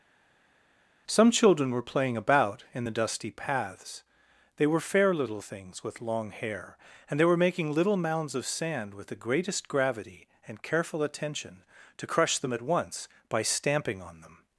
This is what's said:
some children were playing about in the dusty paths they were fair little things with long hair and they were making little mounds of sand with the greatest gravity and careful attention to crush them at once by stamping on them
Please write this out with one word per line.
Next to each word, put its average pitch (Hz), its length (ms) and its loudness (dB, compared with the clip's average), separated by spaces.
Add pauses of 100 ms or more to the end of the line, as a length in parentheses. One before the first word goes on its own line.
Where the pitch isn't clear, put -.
(1080)
some 226 220 8
children 165 400 6
were 120 140 -2
playing 131 320 0
about 110 480 4 (100)
in 123 100 -4
the 113 80 -4
dusty 110 400 -2
paths - 720 -6 (520)
they 147 100 2
were 156 140 2
fair 196 340 2
little 110 280 -4
things 95 440 -14
with 110 180 -8
long 113 280 -2
hair 98 480 -8 (320)
and 147 100 -2
they 160 40 6
were 175 140 4
making 175 340 0
little 180 240 2
mounds 160 400 -2
of 120 100 -4
sand 127 480 -6
with 98 140 -14
the 113 100 -10
greatest 151 540 -4
gravity 110 580 -2 (180)
and 110 160 -14
careful 160 400 -2
attention 151 600 -8 (320)
to - 120 -10
crush - 300 2
them 131 140 -2
at 117 100 -2
once 123 460 -2 (220)
by 110 120 2
stamping 139 600 0
on 82 200 -18
them - 180 -20 (200)